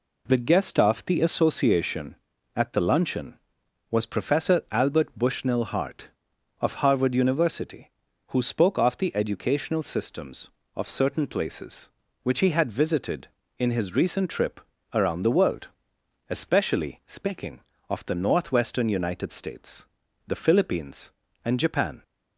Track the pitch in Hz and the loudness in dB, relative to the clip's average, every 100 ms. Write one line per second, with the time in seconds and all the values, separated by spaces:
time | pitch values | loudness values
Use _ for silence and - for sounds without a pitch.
0 | _ _ - 127 120 175 - - 107 113 | _ _ 2 2 6 4 4 4 4 2
1 | - 180 165 - 160 - 123 90 - 82 | -2 0 2 4 2 4 4 4 0 -6
2 | 71 76 _ _ _ - - - 87 143 | -10 -16 _ _ _ -4 -2 0 2 2
3 | 180 - 67 - _ _ _ _ _ 113 | 0 -4 -10 -16 _ _ _ _ _ -4
4 | - 110 - 151 - 180 _ 110 139 151 | -2 -6 0 0 2 0 _ 0 2 0
5 | 151 - 123 - 131 120 113 101 67 - | -2 0 -2 0 -2 -2 -2 -4 -4 -10
6 | - _ _ _ _ _ 143 - 139 135 | -20 _ _ _ _ _ -4 0 0 2
7 | 131 127 127 135 170 - - - - _ | 2 2 0 2 -2 -2 -10 -12 -20 _
8 | _ _ _ 127 123 - 180 156 120 - | _ _ _ -2 -2 2 2 4 0 0
9 | 185 104 104 101 - 143 - 160 151 110 | -2 -2 -2 -2 -2 -2 -2 -6 -2 -4
10 | - - 69 - - _ _ - 104 - | -4 -10 -10 -12 -14 _ _ -8 -6 0
11 | 135 147 139 - 82 - - - - _ | 0 0 -4 -2 -4 -6 -10 -14 -16 _
12 | _ _ 123 131 190 156 139 107 156 160 | _ _ -2 2 2 2 0 0 0 0
13 | - 76 - _ _ _ 123 120 98 104 | -2 -6 -8 _ _ _ 0 0 0 2
14 | 175 - 175 - 80 - _ _ _ 113 | 2 0 -2 0 -2 -2 _ _ _ 0
15 | 95 82 104 147 175 65 - _ _ _ | 0 2 0 2 2 0 -12 _ _ _
16 | _ _ _ 90 - 196 - 95 76 - | _ _ _ -6 0 0 2 -2 -2 -8
17 | _ - 196 196 82 65 _ _ _ 98 | _ -6 -6 -6 -10 -12 _ _ _ -6
18 | - 87 98 165 - 123 117 - 113 98 | -2 0 2 2 2 0 0 -2 0 0
19 | 87 90 92 - - 60 - - - _ | -2 -4 -8 -6 -10 -12 -16 -16 -18 _
20 | _ _ - 92 - 190 190 87 69 - | _ _ -6 0 4 4 2 -4 -4 -14
21 | - _ _ _ 113 123 156 143 90 64 | -18 _ _ _ -2 0 0 0 -4 -6
22 | _ _ _ | _ _ _